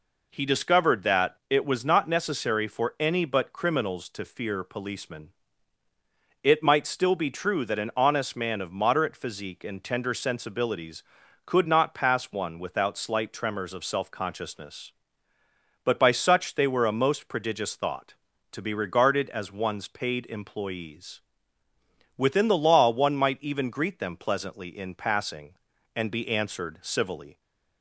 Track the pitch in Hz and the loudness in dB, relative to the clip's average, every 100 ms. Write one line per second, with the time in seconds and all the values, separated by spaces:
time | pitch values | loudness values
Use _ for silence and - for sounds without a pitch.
0 | _ _ _ - 139 135 - 175 160 113 | _ _ _ -8 0 0 6 6 6 4
1 | 101 95 92 _ _ 135 143 123 131 180 | 4 4 2 _ _ 0 2 -2 4 2
2 | 160 165 - 147 - 107 107 - 117 _ | 2 -2 -2 -4 0 0 -2 -2 -4 _
3 | 156 180 156 131 - - 170 151 104 90 | -2 0 0 0 -2 -2 0 0 -2 -6
4 | - - 95 - 113 98 90 104 101 98 | -10 -12 -12 -8 -6 -6 -6 -8 -8 -10
5 | - 78 78 _ _ _ _ _ _ _ | -12 -16 -18 _ _ _ _ _ _ _
6 | _ _ _ _ 139 156 151 147 143 - | _ _ _ _ 2 4 6 4 2 0
7 | 185 175 147 - 190 185 107 107 107 - | 0 2 -2 -2 -2 -2 -2 -2 -2 2
8 | 135 147 127 120 117 107 90 95 110 139 | 2 2 -4 -6 -4 -4 -6 0 2 2
9 | 156 - 127 104 98 90 101 98 - 123 | 0 -4 -10 -8 -12 -10 -10 -10 -4 -4
10 | 123 117 135 120 113 101 120 92 80 78 | -2 -4 -4 -4 -6 -4 -2 -4 -8 -16
11 | _ _ _ _ - 180 170 160 160 - | _ _ _ _ 0 0 4 2 2 0
12 | 131 127 - 101 87 82 90 110 101 - | 2 2 -2 -6 -6 -6 -6 0 -2 -2
13 | - 110 110 - 113 101 90 90 - 101 | -4 -2 -2 -6 -6 -4 -8 -8 -4 -4
14 | 95 - 92 87 85 - 76 - - _ | -4 -6 -6 -6 -12 -12 -16 -16 -20 _
15 | _ _ _ _ _ _ _ _ - 123 | _ _ _ _ _ _ _ _ 0 6
16 | 127 123 - 180 - - 139 127 113 110 | 6 6 4 4 4 0 0 2 2 2
17 | 135 147 - 120 113 104 101 - 90 65 | 0 0 -6 -6 -4 -4 -6 -4 -6 -6
18 | - _ _ _ _ - 104 104 101 120 | -14 _ _ _ _ -10 -6 -4 0 4
19 | 131 139 139 113 98 101 110 104 - - | 4 4 -2 -6 -8 -2 -2 -2 -10 -6
20 | 123 123 117 107 101 - 98 90 82 76 | -4 -4 -6 -12 -10 -8 -8 -8 -12 -16
21 | - - _ _ _ _ _ _ _ _ | -18 -20 _ _ _ _ _ _ _ _
22 | _ - 131 190 220 180 156 165 120 113 | _ -2 2 2 2 4 8 8 8 4
23 | 143 143 135 135 147 143 131 120 175 - | 2 4 0 0 -6 -4 -4 -4 -6 -4
24 | 92 85 - 98 95 - 90 101 92 90 | -8 -6 -4 -2 -4 -10 -12 -10 -10 -6
25 | 117 104 - 76 73 _ _ _ _ 117 | -2 -2 -2 -12 -16 _ _ _ _ -6
26 | 110 113 113 110 104 - 85 80 - - | -4 -4 -2 -2 -2 -6 -10 -10 -6 -2
27 | 98 82 73 - _ _ _ _ | -2 -4 -12 -20 _ _ _ _